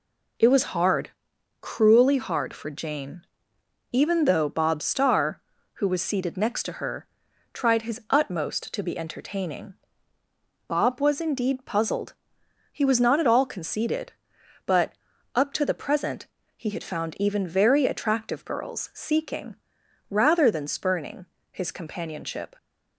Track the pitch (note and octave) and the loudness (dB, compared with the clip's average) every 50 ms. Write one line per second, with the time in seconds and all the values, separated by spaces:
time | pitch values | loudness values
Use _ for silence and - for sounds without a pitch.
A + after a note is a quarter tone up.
0 | _ _ _ _ _ _ _ _ A3+ B3 C4+ C4 - - - F3 F3 F#3+ E3+ C#3 | _ _ _ _ _ _ _ _ 4 6 6 4 2 0 -2 0 2 2 2 0
1 | D3 - _ _ _ _ _ _ _ _ _ _ - - - - A3 G#3+ A3 A#3+ | -4 -8 _ _ _ _ _ _ _ _ _ _ -14 -14 0 4 6 8 8 8
2 | B3+ C4+ C#4+ C4 - - F3 D3+ C3 - - - - - C#3+ - - D#3 D3+ C#3+ | 6 6 2 0 -2 -2 -2 -2 -2 -4 -8 -10 -10 -8 -8 -6 -6 -6 -6 -6
3 | C#3 C#3+ D3 F3 _ _ _ _ _ _ _ _ _ _ _ _ _ _ - B3+ | -8 -10 -12 -14 _ _ _ _ _ _ _ _ _ _ _ _ _ _ 2 2
4 | D4 D#4 E4+ E4+ D#4 C4 F#3 D#3+ D#3 C#3+ - D#3+ D#3+ D#3+ D#3+ D#3 - - - - | 2 4 4 2 4 4 4 2 2 0 0 0 2 2 0 0 -4 -6 -2 0
5 | F3+ C4+ G#3+ E3 C#3+ D3+ D#3+ _ _ _ _ _ _ _ _ - G#3+ F#3 F3+ F3 | 2 2 4 2 0 0 -4 _ _ _ _ _ _ _ _ -4 -2 -2 -2 -2
6 | - - A3 F#3+ F3 F3 - F#3 G3+ A#3+ A3+ - - - F3 - C#3+ B2+ A#2+ C3 | -2 -2 -4 -2 -2 -4 -2 -2 -4 -2 -2 -6 -8 -8 -8 -6 -6 -6 -6 -8
7 | - _ _ _ _ _ _ _ _ _ _ - - A#3 A3+ A3+ A3 A3+ G#3+ - | -12 _ _ _ _ _ _ _ _ _ _ 0 2 2 2 2 0 -4 -8 -8
8 | - _ - D4 - - F3+ E3+ D3 - - - - - - - F3 F3 - - | -4 _ 0 0 2 0 -2 -4 -2 -2 -4 -8 -8 -6 -8 -6 -4 -4 -4 -4
9 | E3 D#3+ - D3 - - - G3 F#3+ E3+ C3+ - G2+ - - _ _ _ _ _ | -6 -8 -10 -12 -12 -8 -6 -6 -4 -4 -6 -8 -10 -14 -16 _ _ _ _ _
10 | _ _ _ _ _ _ _ _ _ _ _ _ _ _ E3 E3+ G3 B3 B3 - | _ _ _ _ _ _ _ _ _ _ _ _ _ _ 0 2 2 2 2 2
11 | C#4 D4 C#4+ - E4 D#4+ C#4+ B3 B3 C4 C4 C4 _ - - G3+ A3 G#3+ E3+ A#2 | 2 2 2 2 -2 -2 -2 0 0 0 0 -2 _ -2 0 0 2 2 -2 -4
12 | - - - _ _ _ _ _ _ _ _ _ _ _ _ - C#4+ C4 C4 A#3 | -4 -8 -14 _ _ _ _ _ _ _ _ _ _ _ _ 0 2 2 4 4
13 | A#3+ A#3+ C4+ D#4+ D#4 B3+ A3+ B3+ C4+ C4 - F#3+ E3 - - G#3 A3+ G#3+ D3+ F2+ | 4 4 4 4 4 4 4 4 2 0 -4 -10 -8 -6 -4 -4 -2 -2 -2 -4
14 | - - _ _ _ _ _ _ _ _ _ _ _ - F#3+ F3+ E3 - _ _ | -4 -10 _ _ _ _ _ _ _ _ _ _ _ 2 2 2 2 0 _ _
15 | _ _ _ _ _ _ _ A#3 C#4 C#4 - - D4+ A3+ - - - - D4 C#4+ | _ _ _ _ _ _ _ 0 0 0 0 -2 0 0 -2 -4 -2 -2 -2 0
16 | - D3+ B2+ - - _ _ _ _ _ _ _ - G#3+ G3 - - - F#3 E3 | 0 -4 -6 -8 -12 _ _ _ _ _ _ _ -6 -4 -4 -4 -6 -6 -4 -4
17 | E3 E3 - - G3+ G3+ F#3+ G#3 F#3+ E3+ E3+ F#3+ G3+ A3+ C4+ D4+ C#4+ - - - | -4 -4 -4 -2 -2 0 0 -2 -4 0 2 4 4 4 4 4 2 0 -2 -2
18 | - G#3+ G#3+ A3 G#3+ - D#3+ - _ - - - - - - - - - _ - | -2 -2 -2 -2 -2 -8 -10 -8 _ -8 -6 -6 -6 -8 -8 -8 -10 -10 _ -16
19 | - - D4+ D#4 D#4 - D3+ A#2+ A2+ A2 - _ _ _ _ _ _ _ _ _ | -4 0 0 0 0 -2 -8 -8 -8 -12 -14 _ _ _ _ _ _ _ _ _
20 | _ _ F#3+ G#3 A3+ D4 E4+ E4+ D#4 A#3 F3 D#3 C#3+ D3 - - - F#3 F#3 E3+ | _ _ 0 2 2 4 4 4 4 4 2 0 -6 -6 -8 -4 -2 -2 -2 -2
21 | C#3+ - - - F3+ _ _ _ _ _ _ - F3+ - - - E3+ D3+ - F3+ | -4 -8 -12 -12 -16 _ _ _ _ _ _ -6 -6 -6 -6 -10 -12 -10 -8 -8
22 | E3+ D#3+ D#3 D3 C3 - - - F2 - - _ _ _ _ _ _ _ _ | -8 -8 -8 -10 -10 -10 -8 -8 -10 -10 -14 _ _ _ _ _ _ _ _